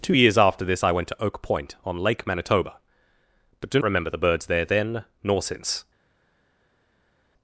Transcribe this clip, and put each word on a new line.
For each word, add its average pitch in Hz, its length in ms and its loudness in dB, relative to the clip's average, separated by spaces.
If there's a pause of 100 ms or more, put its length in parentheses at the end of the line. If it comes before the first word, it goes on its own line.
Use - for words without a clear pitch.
Two 185 140 0
years 120 240 6
after 98 260 4
this 90 200 -2
I 92 80 4
went 87 180 0
to - 120 -10
Oak 101 200 -4
Point - 340 -6 (100)
on 87 140 -6
Lake 107 260 -2
Manitoba, 90 500 -2 (840)
but - 80 -12
do 135 140 2
remember 90 280 0
the 80 60 -6
birds 85 300 0
there 85 180 0
then 107 400 -2 (180)
nor 101 200 0
since." - 420 -8 (1600)